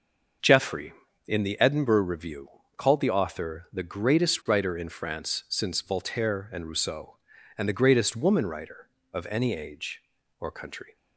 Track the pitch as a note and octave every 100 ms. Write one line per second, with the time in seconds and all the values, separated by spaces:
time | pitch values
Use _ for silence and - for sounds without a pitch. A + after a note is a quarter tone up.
0 | _ _ _ _ - C3+ - D2+ D2 -
1 | _ _ - G#2+ G2 G2+ C3 D3 B2+ G#2+
2 | F2+ E2+ E2 C#2+ C#2 - _ - C3+ D3
3 | C3+ G2 F#2+ - E2 D#2+ - F#2 F2 G2+
4 | A#2 D#3+ E3+ - - G#2 F#2+ E2+ E2+ -
5 | E2 D#2+ - - _ - G2 - - F#2+
6 | - - A2+ G2+ G2+ F2 E2 D#2+ - D#2
7 | - _ _ - - - G#2 G2 C3 B2
8 | G#2 A2+ D#3+ G3+ G2 D2+ D#2+ - - _
9 | _ F2+ - G#2+ B2 E2+ D2+ D2+ - -
10 | _ _ _ _ D#2+ - C#2 C#2 - _
11 | _